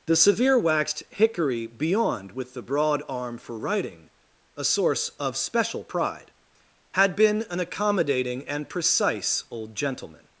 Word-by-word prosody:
The 165 - +4
severe 230 +10 +6
waxed 155 -6 +1
hickory 160 - +1
beyond 140 - -1
with 125 0 -8
the 125 -2 -9
broad 145 +2 0
arm 125 -3 -6
for 115 0 -11
writing, 110 - -4 0.5
a - - -6
source - - +2
of - - -3
special - - -1
pride, - - -4 0.6
had 195 -1 +4
been 215 +1 +4
an 175 0 -4
accommodating 145 -10 -1
and 145 0 -4
precise 175 -3 +2
old 110 -1 -9
gentleman. 125 - -5
150 Hz, 140 wpm, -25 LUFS, 125-195 Hz, 0.6 s, severe